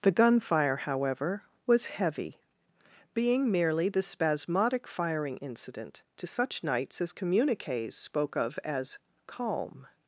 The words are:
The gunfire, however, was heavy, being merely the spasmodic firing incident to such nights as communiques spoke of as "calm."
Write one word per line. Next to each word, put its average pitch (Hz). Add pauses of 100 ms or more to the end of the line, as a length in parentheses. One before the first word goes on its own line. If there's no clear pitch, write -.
The 202
gunfire, 175
however, 139 (240)
was 240
heavy, 143 (720)
being 240
merely 170
the 190
spasmodic 180
firing 156
incident 117 (140)
to -
such -
nights 135
as 175
communiques 175
spoke -
of 131
as 135 (300)
"calm." 135 (200)